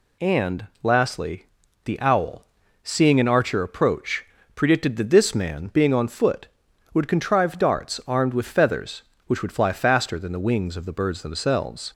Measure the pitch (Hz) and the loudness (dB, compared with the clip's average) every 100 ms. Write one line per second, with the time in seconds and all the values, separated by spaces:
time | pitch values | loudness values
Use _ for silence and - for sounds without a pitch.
0 | _ _ 180 170 92 90 101 _ 113 123 | _ _ -2 0 0 -6 -10 _ 0 2
1 | 127 - 82 82 _ _ _ _ - 104 | 2 -4 -8 -8 _ _ _ _ -8 -4
2 | 135 120 78 - _ _ _ _ - - | 0 0 0 -10 _ _ _ _ -10 2
3 | 156 139 123 123 123 107 90 - 139 - | 4 6 4 2 2 -4 -4 0 0 0
4 | - - - _ _ - 147 156 151 113 | -6 -8 -8 _ _ -2 2 2 0 -2
5 | 110 185 214 110 87 73 92 151 147 127 | 4 4 4 -2 -4 -6 -2 0 2 2
6 | 117 - 220 - - _ _ _ _ 165 | -2 0 0 0 -10 _ _ _ _ -4
7 | 147 175 - 202 180 180 165 95 - - | 0 -2 0 0 0 0 0 0 -4 -10
8 | - 127 131 123 117 - 147 69 - - | -2 0 0 -2 -2 2 2 2 -8 -16
9 | _ _ _ 123 104 - 101 92 120 127 | _ _ _ -4 -2 0 0 2 2 2
10 | - 85 90 90 104 117 90 85 90 85 | 0 -6 -6 -4 0 0 -2 -6 -8 -4
11 | 95 85 78 80 139 123 60 - - | -4 -4 -8 -4 -2 -2 -4 -10 -14